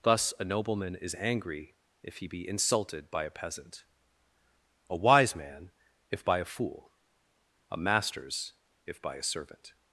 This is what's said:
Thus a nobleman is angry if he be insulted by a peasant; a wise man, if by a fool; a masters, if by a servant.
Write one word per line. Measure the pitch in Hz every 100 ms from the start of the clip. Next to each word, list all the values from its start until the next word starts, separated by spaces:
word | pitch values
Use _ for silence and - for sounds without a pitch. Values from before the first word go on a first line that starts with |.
Thus | 117 113 - -
a |
nobleman | 92 101 110 104 95
is | 90 90
angry | 82 107 120 90 76 76 _ _ _
if | - -
he | 87
be | 90 -
insulted | 101 - 110 101 78 73
by | 82
a | 76
peasant; | - 87 78 82 - _ _ _ _ _ _ _ _ _ _ _
a |
wise | 87 110 139 127
man, | 85 71 71 90 _ _ _ _
if | -
by | - 90
a |
fool; | 87 - 104 - - _ _ _ _ _ _ _ _
a | 80
masters, | 90 107 - - 67 - - _ _ _ -
if | -
by | 73 69
a |
servant. | - 82 76 - - _ _